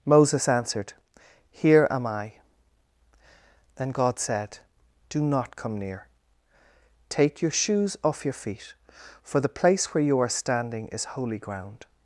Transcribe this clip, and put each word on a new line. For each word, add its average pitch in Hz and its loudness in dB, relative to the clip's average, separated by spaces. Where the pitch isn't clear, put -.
Moses 147 6
answered, 120 -2
"Here 156 6
am 123 -2
I." 107 -6
Then 131 -6
God 123 0
said, 104 -4
"Do 151 -2
not 143 0
come 110 -6
near; 95 -8
take 147 2
your 160 0
shoes 202 0
off 151 -2
your 135 -2
feet, - -10
for - -2
the 123 0
place - 2
where 156 2
you 139 2
are 120 0
standing 117 -4
is - -8
holy 117 -6
ground." 101 -12